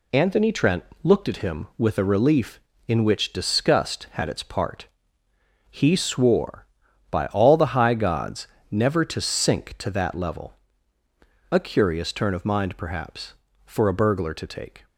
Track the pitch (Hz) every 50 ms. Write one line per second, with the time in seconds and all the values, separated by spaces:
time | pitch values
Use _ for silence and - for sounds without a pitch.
0 | _ _ - 131 165 196 - 220 214 226 220 - - 104 90 85 - - - _
1 | - 156 196 196 - 131 110 - - 92 78 78 - - _ - 120 107 - -
2 | 98 95 101 98 117 147 156 135 101 - - - _ _ _ _ _ - 113 117
3 | 110 107 101 - - - - 92 - - - - - - 147 107 - - - -
4 | - - - - 85 76 - - - _ - 98 85 - - - - _ _ _
5 | _ _ _ _ _ _ _ _ _ _ _ _ _ _ - - 135 147 185 -
6 | - - - - 127 123 110 80 64 - - - _ _ _ _ _ _ _ _
7 | _ _ - 82 71 - - 101 110 135 156 156 156 123 120 131 117 120 120 113
8 | 107 90 82 69 55 50 55 - - - _ _ _ _ 104 104 117 139 156 165
9 | 160 - - 117 - - - - - - 120 82 - - - - - 107 92 98
10 | 90 - - 87 90 82 76 - - - _ _ _ _ _ _ _ _ _ _
11 | _ _ _ _ _ _ _ _ _ _ 165 - - - - 135 107 90 80 82
12 | 82 - - - 117 101 92 85 - 107 101 101 98 92 - - - 82 92 85
13 | 76 - _ - - - - _ _ _ _ _ _ _ - - 110 101 90 90
14 | 110 107 104 90 85 80 80 - - - - - - - _ - _ _ _